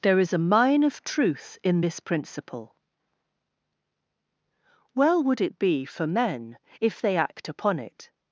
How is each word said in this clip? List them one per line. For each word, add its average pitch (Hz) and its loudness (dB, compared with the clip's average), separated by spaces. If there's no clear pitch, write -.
There 190 4
is 190 2
a 170 0
mine 240 4
of 294 -2
truth - -2
in 175 2
this 170 -4
principle. 135 -8
Well 311 4
would 262 0
it - -2
be 160 0
for 156 -4
men 156 -4
if 226 -2
they 190 0
act - -4
upon 170 -2
it. - -14